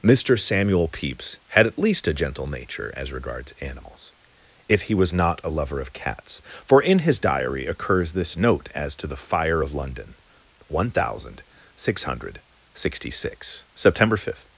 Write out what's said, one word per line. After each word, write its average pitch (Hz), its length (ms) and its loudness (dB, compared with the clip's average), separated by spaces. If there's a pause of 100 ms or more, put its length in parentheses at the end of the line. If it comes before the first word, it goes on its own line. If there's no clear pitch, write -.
Mister 123 320 6
Samuel 98 520 2
Pepys - 500 -8 (120)
had 110 180 6
at 107 100 -4
least 208 300 2
a 82 60 0
gentle 69 340 -4
nature 64 500 -8
as 65 160 -8
regards 64 380 -10 (100)
animals, 64 540 -14 (520)
if 107 160 4
he 110 120 0
was 92 180 4
not 85 300 2
a 82 80 -4
lover 71 280 -4
of 65 140 -10
cats, - 480 -10 (240)
for 135 160 8
in 185 180 4
his 156 200 2
Diary 67 480 -2
occurs 87 460 0
this 90 220 -2
note 92 380 2
as 73 220 -4
to - 100 -10
the 71 120 -8
Fire 82 440 0
of 73 140 -2
London, 65 420 -8 (540)
one 90 200 0
thousand 57 540 -4 (320)
six - 300 -2
hundred 55 360 -8 (340)
sixty - 500 -4
six: - 400 -6 (100)
"September 113 400 4
fifth. - 320 -8 (100)